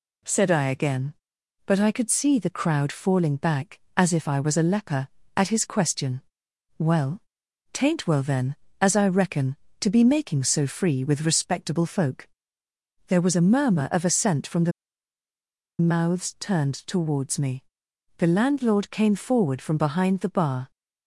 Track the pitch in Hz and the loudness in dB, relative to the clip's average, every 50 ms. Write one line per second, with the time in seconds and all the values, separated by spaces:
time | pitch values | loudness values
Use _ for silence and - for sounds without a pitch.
0 | _ _ _ _ _ - - - 202 180 175 151 139 135 135 - 160 143 131 131 | _ _ _ _ _ -4 0 0 2 4 4 2 2 0 -2 -2 -2 -2 -2 -2
1 | 131 143 - _ _ _ _ _ _ _ _ _ _ - 196 190 208 214 208 - | -4 -6 -10 _ _ _ _ _ _ _ _ _ _ 0 0 2 2 0 0 0
2 | 233 - - - - 294 285 233 - 175 _ - - 175 156 143 143 139 - - | -2 -2 -2 0 2 2 0 2 0 -4 _ -2 -2 0 0 0 0 -2 -4 -4
3 | - 196 185 185 175 151 143 139 - 170 156 135 131 _ - _ _ _ _ - | 0 0 2 2 2 0 0 0 0 -2 -2 -2 -4 _ -16 _ _ _ _ 2
4 | 185 165 175 160 - 160 143 139 135 151 147 170 160 170 196 208 - - 147 135 | 2 2 2 0 0 0 -2 0 0 0 0 2 2 2 0 -2 -2 -4 -4 -4
5 | 139 - _ - - - _ - 196 - 220 220 - - - 220 170 - - - | -4 -6 _ -20 -20 -6 _ -2 0 0 0 -2 -2 -2 -2 -2 -2 -2 -2 -4
6 | 147 131 127 131 _ _ _ _ _ _ _ _ _ _ _ _ 160 160 170 160 | -6 -6 -6 -8 _ _ _ _ _ _ _ _ _ _ _ _ 0 0 2 2
7 | 139 131 165 - _ _ _ _ _ _ _ _ _ _ - - 247 294 330 294 | 0 -2 -4 -8 _ _ _ _ _ _ _ _ _ _ -6 -2 0 0 0 0
8 | - 175 156 139 135 143 139 131 127 131 147 _ - - _ _ 190 196 190 208 | -2 0 0 0 0 0 -2 -2 -2 -4 -6 _ -16 -20 _ _ 0 2 2 2
9 | 202 196 175 196 185 - - 151 135 131 139 _ - - - _ - 208 185 233 | 2 2 2 2 0 0 -2 -2 -2 -2 -4 _ -16 -20 -14 _ -4 2 4 4
10 | 233 240 285 311 294 - 160 135 131 - - 160 143 135 - - 202 180 139 127 | 4 4 4 2 -2 -2 -2 -2 0 0 0 0 -2 -2 -2 -2 0 0 0 0
11 | 131 147 147 139 156 165 156 - - - 185 175 _ - 147 165 170 - - - | 0 0 0 0 0 0 0 0 -2 -2 -6 -4 _ -4 -2 -2 -2 -2 0 -2
12 | 165 131 - - - _ _ _ _ _ _ _ _ _ _ _ _ _ _ _ | -2 -2 -2 -8 -16 _ _ _ _ _ _ _ _ _ _ _ _ _ _ _
13 | _ _ 190 180 170 185 156 180 170 185 233 277 294 262 185 147 135 - - 180 | _ _ 0 2 2 2 2 4 4 4 4 4 2 2 2 0 0 0 -2 0
14 | 170 180 - - - 214 165 135 - - - 175 170 170 - _ _ _ _ _ | 0 0 0 0 0 0 0 0 -4 -4 -2 0 0 0 -2 _ _ _ _ _
15 | _ _ _ _ _ _ _ _ _ _ _ _ _ _ _ - 170 170 170 165 | _ _ _ _ _ _ _ _ _ _ _ _ _ _ _ -2 0 0 2 2
16 | 165 170 180 180 - - - _ - - 202 160 143 139 131 - - - - 185 | 0 0 -2 -2 -6 -10 -10 _ -6 -2 -2 0 0 -2 -4 -6 -10 -6 -4 -4
17 | 165 156 147 139 135 - - - 143 135 127 131 _ _ _ _ _ _ _ _ | -2 0 -2 -2 -2 -4 -4 -4 -2 -4 -4 -8 _ _ _ _ _ _ _ _
18 | _ _ _ - 180 165 170 196 233 277 294 262 254 226 208 202 196 - - - | _ _ _ 0 2 2 2 2 2 0 0 0 0 0 0 0 -2 -4 -2 0
19 | 214 214 208 185 - - 254 240 196 139 131 131 - - 160 156 156 147 139 180 | 2 2 2 0 0 0 0 2 2 0 -2 -4 -4 -4 -2 0 0 0 0 0
20 | 185 190 196 185 - 185 _ 202 170 143 131 127 127 - _ _ _ _ _ _ | 0 0 0 0 -2 -2 _ 0 0 0 -2 -4 -8 -10 _ _ _ _ _ _
21 | _ | _